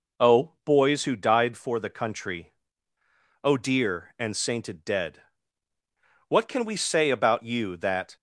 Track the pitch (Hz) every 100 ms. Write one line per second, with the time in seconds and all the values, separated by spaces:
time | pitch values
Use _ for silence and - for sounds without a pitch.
0 | _ _ 120 120 - _ - 143 139 147
1 | 143 120 113 113 120 113 - 117 101 -
2 | 113 101 - 87 82 _ _ _ _ _
3 | _ _ _ _ 143 135 135 131 110 87
4 | - - 113 101 - 120 107 85 - 98
5 | 85 - _ _ _ _ _ _ _ _
6 | _ _ _ 185 226 262 220 202 - 165
7 | 156 120 117 117 117 120 104 87 101 92
8 | - -